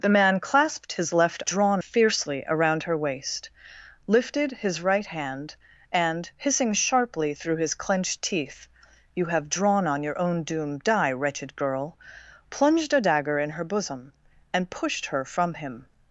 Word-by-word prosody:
The 200 - +2
man 195 -2 +6
clasped 290 +8 +2
his 175 -2 -3
left 170 0 +3
drawn 200 +1 +2
fiercely 180 - +1
around 160 0 +2
her 165 0 -1
waist, 145 - -4 0.6
lifted 260 +6 +2
his 200 -9 -4
right 195 +2 +2
hand, 150 -4 -7 0.4
and, 170 -1 0
hissing 270 -6 +2
sharply 200 - +2
through 165 +2 -3
his 160 -2 0
clenched 190 -2 -1
teeth: 160 -9 -4 0.5
"You 180 0 -1
have 160 -3 -1
drawn 200 +3 +2
on 145 -1 -1
your 150 +2 -4
own 175 -2 0
doom 150 -2 -5
die, 200 -7 +2
wretched 140 +1 -4
girl!" 140 +3 -4 0.5
plunged 300 +1 +3
a 285 - +6
dagger 150 - +2
in 145 +1 -1
her 170 +3 -6
bosom, 145 -9 -5 0.4
and 180 0 0
pushed 325 - -3
her 135 -2 -3
from 175 +4 -1
him. 135 -5 -11
170 Hz, 155 wpm, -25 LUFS, 150-205 Hz, 0.6 s, man